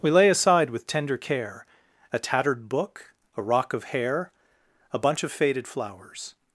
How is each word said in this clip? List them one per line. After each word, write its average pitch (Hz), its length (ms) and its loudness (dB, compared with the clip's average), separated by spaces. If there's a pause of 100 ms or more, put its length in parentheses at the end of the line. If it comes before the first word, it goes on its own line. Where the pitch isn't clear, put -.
We 160 80 2
lay 185 200 8
aside 175 420 4
with 117 160 -8
tender 143 300 -2
care 107 480 -6 (460)
A 120 80 -2
tattered 131 500 -2
book, 156 440 -6 (220)
a 110 60 -6
rock 117 320 0
of 117 120 -6
hair, 139 460 -4 (640)
A 123 60 -4
bunch 139 240 0
of 156 80 -8
faded 131 360 0
flowers. 98 720 -12 (200)